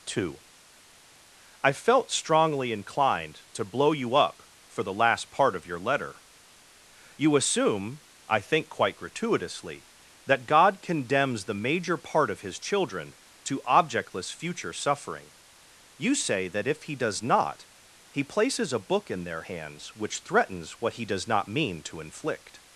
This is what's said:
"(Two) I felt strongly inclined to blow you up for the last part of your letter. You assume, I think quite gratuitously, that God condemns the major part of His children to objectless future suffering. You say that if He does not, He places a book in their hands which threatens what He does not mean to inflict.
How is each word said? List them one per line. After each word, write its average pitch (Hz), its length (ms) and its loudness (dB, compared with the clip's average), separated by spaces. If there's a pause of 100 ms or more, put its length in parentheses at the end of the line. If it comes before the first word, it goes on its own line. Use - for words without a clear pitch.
"(Two) 80 340 -4 (1200)
I 139 80 6
felt 240 380 2
strongly 156 640 2
inclined 101 720 -2 (120)
to 113 120 -6
blow 127 260 4
you 127 240 -2
up 123 280 4 (220)
for - 180 -6
the 98 100 -4
last 110 360 4
part 127 260 2
of 82 120 -8
your 87 120 -8
letter. 95 440 -4 (920)
You 147 180 4
assume, 131 680 0 (260)
I 110 120 2
think 156 300 0
quite 101 260 0
gratuitously, 87 920 -4 (380)
that 131 220 2
God 185 340 6
condemns 135 640 0
the 113 80 -6
major 160 440 -2
part 147 340 0
of 92 100 -6
His 92 160 -10
children 98 580 -4 (280)
to 135 220 -6
objectless 120 680 2
future 160 420 -8
suffering. 80 600 -4 (640)
You 233 180 0
say 95 320 -2
that 104 200 -4
if 127 160 -2
He 151 120 -8
does 110 260 -2
not, 127 460 0 (440)
He 139 120 -4
places 208 500 -2
a 113 60 -2
book 185 320 -4
in 92 120 -6
their 82 200 -8
hands 78 560 -12
which 107 240 -6
threatens 92 520 -2
what 113 220 -4
He 117 100 -8
does 98 220 -4
not 104 240 0
mean 101 360 -4
to 82 160 -12
inflict. - 600 -10 (140)